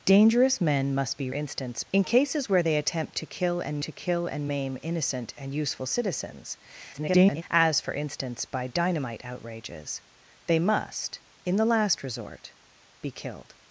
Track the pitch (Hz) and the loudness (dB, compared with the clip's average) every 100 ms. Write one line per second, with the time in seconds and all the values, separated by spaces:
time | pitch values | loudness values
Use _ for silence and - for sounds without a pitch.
0 | - 196 220 233 262 - 165 139 139 135 | 6 8 8 6 4 4 2 2 2 0
1 | 135 - 131 139 151 - 127 120 - 196 | -2 -4 -4 -4 -6 -6 -6 -6 0 0
2 | 185 247 285 302 254 185 165 151 - 165 | 4 4 2 -2 2 2 4 0 0 -4
3 | 151 - 156 - 180 175 - 147 143 - | -4 -6 -10 -2 0 0 -2 -4 -6 -6
4 | - 175 175 147 143 143 135 131 160 170 | -2 0 0 -4 -2 -2 -2 -4 -4 -2
5 | - 127 120 - 135 143 147 - 127 - | -2 -4 -8 -8 -6 -4 -4 -4 -4 -2
6 | 214 - - 147 - - - - - - | -2 -4 -8 -12 -14 -16 -16 -20 -16 -6
7 | 151 180 190 143 - 170 165 151 - - | 4 6 6 4 0 2 4 2 -2 -4
8 | 151 - 127 123 - 131 127 170 175 170 | -6 -6 -8 -6 -6 -4 -2 0 0 0
9 | 127 117 123 123 117 113 - 80 76 - | -2 -6 -10 -10 -10 -10 -10 -12 -10 -12
10 | - _ _ - - 165 180 185 - - | -14 _ _ -12 2 2 4 2 -2 -8
11 | - - - _ - 196 226 226 208 - | -10 -10 -18 _ -2 2 4 4 2 -2
12 | 135 117 101 73 - _ _ _ _ _ | -4 -8 -10 -12 -18 _ _ _ _ _
13 | 143 - 131 90 - - _ | -8 -6 -10 -10 -16 -20 _